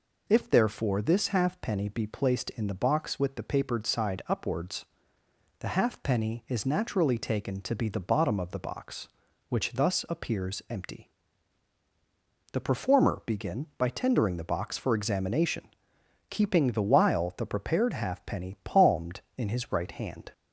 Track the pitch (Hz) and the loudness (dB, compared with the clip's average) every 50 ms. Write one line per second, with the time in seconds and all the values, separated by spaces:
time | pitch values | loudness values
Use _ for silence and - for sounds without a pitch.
0 | _ _ _ _ _ _ 202 240 - - - 123 110 104 - - 117 104 98 101 | _ _ _ _ _ _ 2 2 4 6 6 6 6 6 2 -2 0 0 0 2
1 | 107 131 170 208 - - - 185 180 180 - _ - - 107 98 101 104 - 120 | 2 2 2 2 0 0 2 2 2 2 -2 _ -4 -2 -2 -2 -2 -2 -2 -4
2 | 107 104 - - 143 131 127 123 - - - - 107 101 98 95 - 127 147 156 | -4 -4 -2 0 2 2 2 0 -2 -8 -6 -4 -2 -2 0 0 2 2 2 0
3 | - - - - 139 135 135 - 110 - - 139 139 - 120 117 107 - - - | -2 -6 -2 -2 -2 -2 -2 -6 -6 -2 0 0 0 0 -2 -2 -2 -2 -2 0
4 | 110 101 95 - - - 190 - - 104 85 85 87 92 - - - _ _ _ | 0 -2 -2 -4 -4 -4 -4 -4 -2 -4 -4 -4 -4 -6 -10 -12 -12 _ _ _
5 | _ _ _ _ _ _ _ _ _ _ _ _ - 113 - 185 208 247 - - | _ _ _ _ _ _ _ _ _ _ _ _ -6 -2 0 0 0 -2 -4 -4
6 | _ - 127 113 110 110 113 117 _ - 127 113 - 135 143 147 127 - - 196 | _ 0 0 2 0 -2 -4 -6 _ -4 -4 -2 -2 0 0 0 -2 -2 0 0
7 | 165 139 123 113 - - 113 104 - - 95 98 - - 113 104 113 107 95 107 | 2 2 2 -2 -2 -2 -2 -2 -2 -4 -6 -6 -4 -4 -4 -2 -2 -2 -2 -4
8 | 92 - 113 139 165 147 110 98 90 87 - 92 - - - - - - - - | 0 2 2 2 4 2 2 0 -2 -4 -6 -8 -6 -6 -8 -8 -12 -14 -14 -14
9 | - - _ _ _ _ _ _ _ _ 123 113 - - - 123 139 180 - - | -14 -16 _ _ _ _ _ _ _ _ -2 -2 -2 -2 0 0 0 2 0 -2
10 | - - 170 - - - 117 98 92 92 95 - - _ 120 98 92 - - - | -4 -6 -8 -8 -2 -2 -2 -2 -2 -4 -6 -8 -8 _ -8 -8 -8 -10 -14 -16
11 | - _ _ _ _ _ _ _ _ _ _ _ _ _ _ _ _ _ _ _ | -18 _ _ _ _ _ _ _ _ _ _ _ _ _ _ _ _ _ _ _
12 | _ _ _ _ _ _ _ _ _ - - 127 - - 131 - - - 277 - | _ _ _ _ _ _ _ _ _ -6 -6 -4 0 0 0 0 4 4 6 6
13 | 175 98 - - _ - 110 101 - 92 90 117 156 - _ _ 127 123 - - | 6 4 2 0 _ -4 -4 -2 -4 -4 -4 -4 -6 -8 _ _ 0 0 0 -2
14 | - 262 254 165 117 95 90 85 82 - 87 87 104 - - - - 135 117 107 | 0 2 4 4 4 2 0 -2 -2 -2 -2 -2 -2 -6 -8 -4 0 0 0 0
15 | 101 101 104 95 95 92 110 147 170 - - - - - _ _ _ _ _ _ | 0 -2 -2 0 0 0 2 0 0 0 -2 -8 -10 -16 _ _ _ _ _ _
16 | _ _ _ _ _ _ - - 208 196 - 170 143 127 104 113 101 101 127 156 | _ _ _ _ _ _ 0 0 0 2 4 2 4 4 2 0 2 4 4 4
17 | 202 196 120 85 85 87 - - 120 - - 101 - - 156 185 233 247 170 110 | 6 4 2 2 0 -2 -4 -6 -6 -4 -4 -4 -2 0 0 0 0 0 -2 -2
18 | 104 95 90 - _ - 113 92 90 92 98 _ _ - - 196 185 131 90 78 | -4 -4 -4 -6 _ -6 -6 -6 -6 -8 -10 _ _ 0 4 6 6 6 4 2
19 | 82 85 87 - _ _ _ - 117 101 107 127 120 - - 87 90 90 - - | -4 -8 -10 -12 _ _ _ -6 -4 -2 -2 -4 -4 -2 -2 -2 -2 -4 -6 -8
20 | 117 87 82 - - - - _ _ _ | -8 -8 -8 -10 -14 -16 -18 _ _ _